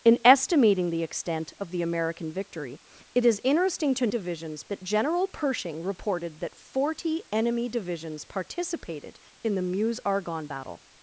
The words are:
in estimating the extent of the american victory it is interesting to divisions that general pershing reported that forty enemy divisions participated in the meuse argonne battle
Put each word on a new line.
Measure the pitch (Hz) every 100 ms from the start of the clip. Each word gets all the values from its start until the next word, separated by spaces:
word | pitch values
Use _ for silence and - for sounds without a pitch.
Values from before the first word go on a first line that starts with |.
in | 233 233
estimating | 247 269 - 320 226 185 175
the | 165
extent | 165 - 180 160 160 -
of | 175
the | 175
american | 170 170 165 160 160
victory | 165 196 165 135 139 - - -
it | 247
is | 233 208
interesting | 254 302 370 - 294
to | 254 240
divisions | 226 180 165 160 151 -
that | 196
general | 180 214 262 349 381
pershing | - 285 - 175 156
reported | 175 190 220 175 170 156
that | 170 -
forty | - 262 285 320 320 320 -
enemy | 214 233 240 240
divisions | 226 180 170 160 151
participated | - 196 180 - 349 - - 151 - - - -
in | 226
the | 190
meuse | 180 185 220 226
argonne | 202 196 180 160 151
battle | 135 131 85 - -